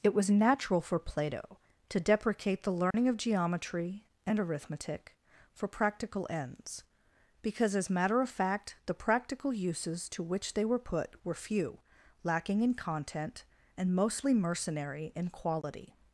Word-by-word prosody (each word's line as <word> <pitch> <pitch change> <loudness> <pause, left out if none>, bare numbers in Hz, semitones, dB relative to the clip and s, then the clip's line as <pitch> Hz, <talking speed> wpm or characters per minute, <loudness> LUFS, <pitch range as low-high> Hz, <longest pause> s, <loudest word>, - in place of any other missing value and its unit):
It 205 -2 +6
was 205 -1 +5
natural 215 -3 +6
for 170 +1 0
Plato 155 +4 -5 0.3
to 200 - +1
deprecate 210 0 +3
the 200 - +1
learning 185 +7 +3
of 250 -3 +3
geometry 180 -2 -1 0.2
and 215 +2 +2
arithmetic 155 -5 -5 0.4
for 205 - -4
practical 210 -1 -1
ends, 155 -6 -7 0.6
because 215 -1 +2
as 195 0 +1
matter 190 +5 +4
of 260 -1 +2
fact 200 -2 -1
the 180 - -1
practical 250 +7 +1
uses 175 -4 -3
to 180 - -5
which 185 +4 -3
they 210 0 +3
were 245 +2 +3
put 170 -10 -3
were 170 -2 -3
few, 205 -7 -2 0.4
lacking 175 +5 +1
in 245 +1 +5
content 155 - -5 0.3
and 185 0 +1
mostly 220 +8 +3
mercenary 155 - -1
in 175 +2 -2
quality. 160 -4 -5
190 Hz, 145 wpm, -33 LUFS, 170-215 Hz, 0.6 s, It